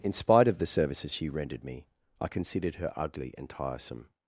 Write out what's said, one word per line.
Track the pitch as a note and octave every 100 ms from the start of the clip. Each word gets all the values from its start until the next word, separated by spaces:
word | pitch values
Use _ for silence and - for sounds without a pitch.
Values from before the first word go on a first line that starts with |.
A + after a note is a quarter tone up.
In | G2+
spite | - - A2+ B2
of | E2+
the |
services | E2+ - D2+ C#2+ D2
she | - D#2+
rendered | D2 C#2 B1
me, | C2 B1 - _ _ _
I | -
considered | F#2+ F2 G2 F2 E2
her | F2
ugly | - D#2 D2 C2 -
and | C2+
tiresome. | - C2+ B1 - A#1+ A1+ _